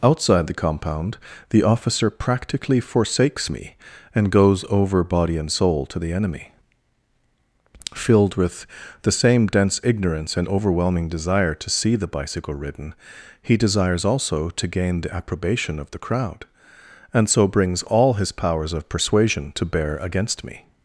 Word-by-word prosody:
Outside 155 Hz, -, +4 dB
the -, -, -5 dB
compound 80 Hz, +5 st, -4 dB, 0.3 s
the 110 Hz, -2 st, +5 dB
officer 115 Hz, 0 st, +2 dB
practically 130 Hz, +3 st, -1 dB
forsakes 125 Hz, +3 st, 0 dB
me -, -, -10 dB, 0.4 s
and 100 Hz, -4 st, +2 dB
goes 100 Hz, -2 st, +5 dB
over 95 Hz, -2 st, +2 dB
body 85 Hz, -1 st, 0 dB
and 75 Hz, -1 st, -5 dB
soul 80 Hz, -8 st, +1 dB
to 90 Hz, -, -8 dB
the 85 Hz, 0 st, -5 dB
enemy. 90 Hz, -6 st, -4 dB, 1.4 s
Filled 100 Hz, -5 st, +3 dB
with 90 Hz, -2 st, -2 dB, 0.4 s
the -, -, +1 dB
same 120 Hz, -3 st, +5 dB
dense 100 Hz, 0 st, +2 dB
ignorance 90 Hz, -9 st, -1 dB
and 90 Hz, 0 st, -1 dB
overwhelming 90 Hz, -3 st, 0 dB
desire 85 Hz, +1 st, 0 dB
to -, -, -10 dB
see 110 Hz, +2 st, +2 dB
the 100 Hz, -7 st, -4 dB
bicycle 70 Hz, +1 st, -7 dB
ridden, 70 Hz, +1 st, -11 dB, 0.5 s
he 115 Hz, -, +3 dB
desires 95 Hz, -6 st, +1 dB
also 85 Hz, -, 0 dB
to 85 Hz, -, -4 dB
gain 90 Hz, -1 st, -2 dB
the -, -, -7 dB
approbation 75 Hz, -, -4 dB
of 70 Hz, -, -12 dB
the -, -, -12 dB
crowd, -, -, -5 dB, 0.7 s
and 110 Hz, -2 st, +3 dB
so 105 Hz, -2 st, +6 dB
brings 95 Hz, -2 st, 0 dB
all 120 Hz, +4 st, +4 dB
his 95 Hz, -3 st, -2 dB
powers 80 Hz, -3 st, -3 dB
of 80 Hz, -, -7 dB
persuasion 105 Hz, -10 st, +1 dB
to -, -, -3 dB
bear 75 Hz, -2 st, -3 dB
against 95 Hz, +4 st, -3 dB
me. -, -, -15 dB
95 Hz, 155 wpm, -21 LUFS, 85-105 Hz, 1.4 s, so